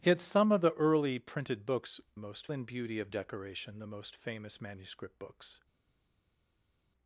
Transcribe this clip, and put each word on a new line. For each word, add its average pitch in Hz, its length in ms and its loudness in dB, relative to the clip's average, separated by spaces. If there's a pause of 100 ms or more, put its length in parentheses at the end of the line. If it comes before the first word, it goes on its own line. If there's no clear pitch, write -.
Yet 175 160 6
some 214 320 6
of 202 100 6
the 165 120 6
early 151 460 4
printed 127 440 -4
books 120 380 -2 (160)
most 104 320 -10
in 135 140 -4
beauty 113 340 -6
of 101 120 -6
decoration 98 680 -8
the 107 80 -12
most 104 300 -10
famous 107 460 -10
manuscript 98 560 -12
books. - 420 -14 (1500)